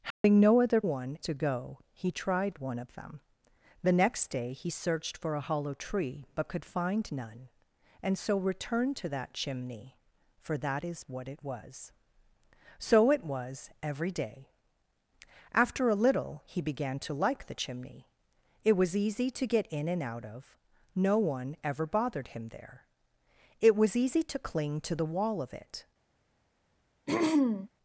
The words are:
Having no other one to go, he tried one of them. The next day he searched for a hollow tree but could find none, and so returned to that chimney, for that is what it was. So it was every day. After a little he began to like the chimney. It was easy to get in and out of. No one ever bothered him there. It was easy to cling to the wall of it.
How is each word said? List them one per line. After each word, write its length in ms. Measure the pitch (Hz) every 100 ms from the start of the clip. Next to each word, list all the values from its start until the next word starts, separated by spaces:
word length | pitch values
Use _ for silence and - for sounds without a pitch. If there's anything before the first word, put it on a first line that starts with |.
Having 360 | - - 208 208
no 220 | 208 240
other 200 | 240 226
one 380 | 202 135 127 151
to 120 | -
go, 460 | 139 147 123 131 131 _
he 180 | _ 185
tried 480 | - - 185 202 185
one 200 | 131 120
of 160 | 123
them. 260 | - - 151 _ _ _ _ _ _
The 100 | 180
next 360 | 180 202 - -
day 240 | 131 120
he 180 | 135 175
searched 460 | - 180 165 - -
for 180 | 160
a 60 | 151
hollow 340 | 135 151 143
tree 520 | 139 - 208 139 143 131
but 140 | - 156
could 160 | 170
find 460 | - 180 175 214 -
none, 360 | 139 113 113 131 _ _ _ _ _
and 140 | 190 190
so 200 | - 196
returned 600 | 185 185 - 233 254 277
to 120 | 165
that 260 | 135 -
chimney, 640 | - 143 127 123 113 127 _ _ _ _ _
for 160 | - 147
that 280 | 139 139
is 200 | 175 170 -
what 200 | 127 127
it 140 | 143
was. 500 | 139 117 117 - - _ _ _ _ _ _ _ - -
So 320 | - 226 233
it 140 | 294
was 460 | 165 135 123 135 - -
every 280 | 151 139 175
day. 380 | 170 113 131 135 _ _ _ _ _ _ _ - - -
After 360 | - 240 - 254
a 60 |
little 480 | 202 240 208 131 143
he 160 | _ 185
began 380 | 151 135 139 135
to 140 | -
like 320 | 139 202 277 -
the 80 |
chimney. 520 | - - 123 131 117 - _ _ _ _ _
It 80 | 220
was 240 | 190 180 196
easy 340 | 208 208 254
to 160 | - 247
get 200 | 226 196
in 180 | 151 156
and 140 | 180
out 220 | 127 117
of. 320 | 113 113 - _ _ _ _
No 240 | 185 190 208
one 380 | 185 131 127 151
ever 240 | 151 139 160
bothered 420 | 214 240 151 123
him 200 | 120 113
there. 360 | - - 127 _ _ _ _ _ _ _ _
It 140 | 226
was 220 | 208 214 240
easy 260 | 254 320
to 160 | 320 -
cling 420 | - 160 147 151
to 120 | -
the 120 | 160 160
wall 360 | 170 220 202
of 100 | 127
it. 360 | - - - - _ _ _ _ _ _ _ _ _ _ _ - 330 320 311 254 202 190 _